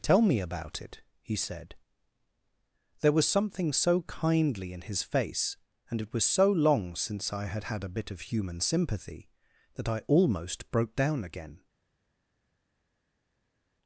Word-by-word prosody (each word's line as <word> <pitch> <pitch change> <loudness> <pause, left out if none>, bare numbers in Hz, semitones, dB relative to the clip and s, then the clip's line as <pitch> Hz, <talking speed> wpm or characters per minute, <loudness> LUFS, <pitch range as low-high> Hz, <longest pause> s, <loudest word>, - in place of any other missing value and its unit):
"Tell 195 - +6
me 175 - +4
about 85 -4 -7
it," - - -16 0.2
he - - -4
said. - - -5 1.3
There 150 - +5
was 155 0 +4
something 195 -6 +1
so 175 +5 +4
kindly 155 - 0
in 90 -1 -11
his 100 -3 -2
face, - - -1 0.3
and 115 - -3
it 110 +1 -8
was 115 - +2
so 195 0 +6
long 150 - +2
since 105 0 -2
I 100 0 -4
had 105 +2 -6
had 105 -4 -5
a 95 -2 -9
bit 110 -2 -6
of 95 -4 -10
human 95 -4 -4
sympathy, 135 - -1 0.5
that - - -6
I 110 -1 -1
almost 110 - +2
broke 115 -1 -1
down 135 -3 +1
again. 80 -3 -13
110 Hz, 145 wpm, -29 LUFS, 95-155 Hz, 1.3 s, Tell